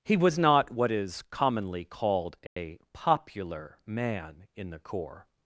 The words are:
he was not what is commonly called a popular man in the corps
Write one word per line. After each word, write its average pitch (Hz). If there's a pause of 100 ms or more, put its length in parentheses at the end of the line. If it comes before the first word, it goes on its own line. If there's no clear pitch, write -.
he 214
was 175
not 147
what 120
is 98
commonly 98
called 92
a 82 (120)
popular 90
man 98
in 92
the 80
corps 80 (180)